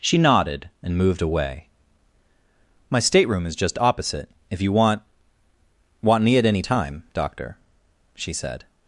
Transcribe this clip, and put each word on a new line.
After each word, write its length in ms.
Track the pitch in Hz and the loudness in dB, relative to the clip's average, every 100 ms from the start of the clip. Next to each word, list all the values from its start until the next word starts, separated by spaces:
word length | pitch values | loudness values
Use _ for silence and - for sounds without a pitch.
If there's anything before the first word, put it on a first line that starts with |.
She 140 | - 170 | 0 2
nodded 500 | 156 117 78 73 - _ | 4 4 0 -6 -12 _
and 160 | 87 87 | -4 2
moved 240 | 95 85 | 2 0
away. 480 | 82 80 69 67 _ _ _ _ _ _ _ _ _ _ _ _ _ | -2 -2 -4 -8 _ _ _ _ _ _ _ _ _ _ _ _ _
"My 100 | 127 | -2
stateroom 460 | - 185 120 98 85 | 2 2 4 0 -4
is 80 | |
just 240 | 78 92 - | -4 -4 0
opposite, 500 | 123 - - 78 - _ _ | 0 0 -6 -8 -10 _ _
if 120 | 90 | -4
you 100 | 98 | 0
want 300 | 101 110 107 _ _ _ _ _ _ _ _ _ _ | 2 2 0 _ _ _ _ _ _ _ _ _ _
want 220 | 110 113 | 2 4
me 140 | 113 127 | 4 4
at 80 | 113 | 2
any 160 | 101 | 0
time, 420 | - 123 71 73 _ | 0 -2 -2 -10 _
doctor," 460 | - 71 - 62 - _ _ _ _ _ | -6 -6 -6 -12 -14 _ _ _ _ _
she 180 | - - | -14 -10
said. 320 | 82 69 62 - _ | -8 -10 -10 -16 _